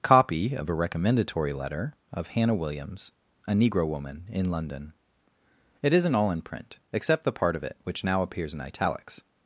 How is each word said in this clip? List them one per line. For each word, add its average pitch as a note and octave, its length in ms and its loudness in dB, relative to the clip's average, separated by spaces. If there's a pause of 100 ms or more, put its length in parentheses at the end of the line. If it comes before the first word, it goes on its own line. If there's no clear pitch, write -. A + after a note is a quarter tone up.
Copy B2+ 540 6
of D2+ 120 -4
a E2+ 60 0
Recommendatory E2+ 800 0
Letter D2 400 -4 (180)
of - 180 -6
Hannah A2+ 260 2
Williams, D#2 560 -6 (360)
a G#2 60 0
Negro G2+ 340 4
Woman, D2 440 -6
in F#2 180 0
London. D#2 440 -6 (920)
It C#3+ 100 4
isn't E3+ 220 4
all G#2 160 4
in E2 100 -2
print, - 380 -14 (120)
except - 320 0
the B2+ 80 0
part F2 240 0
of D2 80 -6
it - 200 -8
which - 200 -4
now F#2+ 200 2
appears E2 300 -6
in D2+ 80 -8
Italics. - 600 -4 (240)